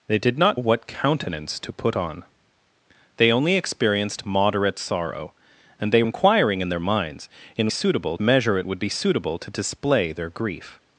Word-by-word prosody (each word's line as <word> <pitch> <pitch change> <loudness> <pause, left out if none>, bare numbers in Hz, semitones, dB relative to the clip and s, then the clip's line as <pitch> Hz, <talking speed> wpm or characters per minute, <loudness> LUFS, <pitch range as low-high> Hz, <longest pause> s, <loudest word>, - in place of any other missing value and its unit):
They 110 0 +2
did 125 +2 +1
not 180 -2 +4
what 115 -2 0
countenance 90 - -2
to - - -9
put - - -2
on. - - -5 0.9
They 115 0 +7
only 150 +11 +3
experienced 105 - -1
moderate 100 0 +1
sorrow, - - -5 0.5
and 105 0 -3
they 115 0 +6
inquiring 115 - +3
in 90 - -3
their 85 -1 -2
minds 85 -6 -3 0.3
in 110 -1 0
suitable 190 - -1
measure 115 -2 +3
it 95 - -3
would 95 -1 -5
be 105 - -3
suitable - - -1
to - - -12
display 80 - 0
their 85 +1 -7
grief. 95 -4 -8
105 Hz, 165 wpm, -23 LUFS, 95-120 Hz, 0.9 s, They